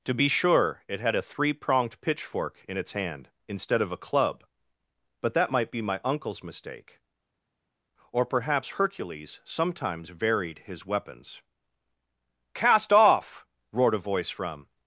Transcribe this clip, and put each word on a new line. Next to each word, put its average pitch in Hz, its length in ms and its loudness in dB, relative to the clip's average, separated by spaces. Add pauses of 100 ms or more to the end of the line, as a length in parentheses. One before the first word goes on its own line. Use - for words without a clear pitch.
To 131 100 0
be 139 120 2
sure, 139 600 2
it 98 120 -6
had 110 160 0
a 95 60 2
three 147 320 -2
pronged 131 480 0
pitchfork - 680 -4
in 95 100 -4
its 92 160 -6
hand 85 360 -6 (180)
instead 110 340 -2
of 95 100 -2
a 90 120 -8
club; 127 400 0 (800)
but 117 140 -4
that 170 160 2
might 120 180 0
be 120 100 -6
my 98 240 -4
uncle's 127 400 -4
mistake, - 560 -14 (1120)
or 123 120 2
perhaps 131 540 -2
Hercules 87 640 -4
sometimes 98 680 -4
varied 90 580 -2
his 87 180 -10
weapons. 92 560 -6 (1120)
Cast 226 400 4
off!' 202 540 6 (260)
roared 117 220 4
a 107 40 0
voice 95 300 -2
from 80 400 -8 (180)